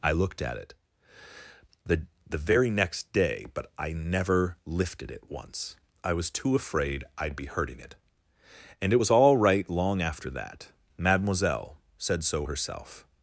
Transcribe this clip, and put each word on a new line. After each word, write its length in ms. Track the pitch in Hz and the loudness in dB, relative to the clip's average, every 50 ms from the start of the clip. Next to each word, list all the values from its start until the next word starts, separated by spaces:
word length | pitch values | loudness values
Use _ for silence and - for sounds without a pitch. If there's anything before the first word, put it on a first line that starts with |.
| - | 2
I 80 | 78 | 2
looked 300 | 78 82 95 92 - - | 2 2 0 0 -2 -6
at 160 | 76 60 60 | -6 -6 -6
it 160 | 50 50 - - _ _ _ _ _ _ _ - - - - - - - - - - - _ _ _ _ | -10 -12 -16 -20 _ _ _ _ _ _ _ -20 -20 -20 -20 -20 -20 -20 -20 -20 -20 -20 _ _ _ _
the 220 | - 85 80 78 - _ _ _ | 0 0 0 0 -10 _ _ _
the 100 | - - | -6 -6
very 320 | 78 76 - 90 95 131 120 | -4 2 4 4 4 4 2
next 420 | 104 101 95 95 - - - _ | 2 0 0 -2 -2 -10 -12 _
day, 340 | - 104 90 73 55 50 50 - - | 2 2 2 2 0 -6 -10 -10 -10
but 180 | 71 - - _ | -10 -10 -10 _
I 140 | - 76 78 | -8 -6 -6
never 680 | 80 80 80 85 87 92 92 92 92 90 90 90 87 _ _ | -6 -6 -4 -2 -2 0 2 2 2 2 2 0 -4 _ _
lifted 460 | 78 82 87 92 90 - - - - | -6 -2 -2 -2 -2 -4 -12 -12 -12
it 120 | 57 - - | -12 -14 -14
once. 500 | - - 65 55 - - - - - - _ _ _ _ _ - | -12 -12 -12 -12 -12 -12 -12 -12 -12 -14 _ _ _ _ _ -4
I 100 | 87 87 | -2 -2
was 160 | 85 85 - | -2 -2 -4
too 240 | - - - 135 131 | -6 -4 -2 0 0
afraid 500 | 131 - - - 80 71 71 71 69 - - _ | 0 -2 -2 -2 -2 -2 0 -4 -6 -8 -12 _
I'd 180 | - 78 76 69 | -6 -6 -6 -6
be 100 | 69 69 | -8 -10
hurting 340 | 67 - 90 76 64 64 64 | -6 -4 -4 -4 -4 -8 -16
it, 160 | - - - _ _ _ _ _ _ _ _ _ _ - - - - - - _ | -18 -20 -20 _ _ _ _ _ _ _ _ _ _ -20 -20 -20 -20 -20 -10 _
and 140 | 98 95 113 | 0 2 4
it 60 | |
was 140 | 123 113 - | 4 4 6
all 260 | 113 117 135 143 139 | 8 8 10 8 8
right 320 | 123 104 98 95 101 92 - | 8 6 6 6 4 0 -2
long 340 | 87 87 90 98 101 95 | -2 0 0 0 0 0
after 260 | 85 80 - - - 73 | -2 -2 -4 -6 -10 -8
that 380 | 65 62 50 - - - - - _ _ _ _ _ | -8 -8 -10 -10 -14 -18 -20 -20 _ _ _ _ _
Mademoiselle 840 | - 85 92 95 95 98 101 95 90 95 85 67 55 - - - _ _ _ _ | -2 2 4 4 4 2 0 0 2 2 0 0 -2 -6 -10 -16 _ _ _ _
said 280 | _ - - 92 85 80 | _ -4 -4 -4 -2 -2
so 220 | - - 76 73 | -4 -2 -2 -4
herself!" 600 | 71 71 - - - - - - - - - - _ _ _ | -4 -6 -6 -6 -8 -8 -12 -12 -16 -20 -20 -20 _ _ _